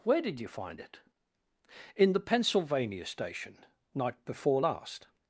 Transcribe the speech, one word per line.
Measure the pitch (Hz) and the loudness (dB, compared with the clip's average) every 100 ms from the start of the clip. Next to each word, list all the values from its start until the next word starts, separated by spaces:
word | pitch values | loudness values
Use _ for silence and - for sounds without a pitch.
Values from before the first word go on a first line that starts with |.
"Where | 214 320 | 4 2
did | 294 131 | 2 -6
you | 107 | -8
find | - 92 82 | -8 -10 -10
it?" | - - _ _ _ _ _ _ _ - - - | -16 -18 _ _ _ _ _ _ _ -20 -16 4
"In | 196 | 6
the | 185 | 6
Pennsylvania | - 240 226 202 156 139 117 95 | 2 2 4 2 2 0 0 -4
station, | 80 - 90 - 104 101 - _ _ | -8 -6 -8 -6 -12 -16 -20 _ _
night | 139 123 - | -4 -4 -4
before | - - 147 135 | -12 -2 2 2
last. | 156 123 - - - _ | 2 -2 -10 -16 -18 _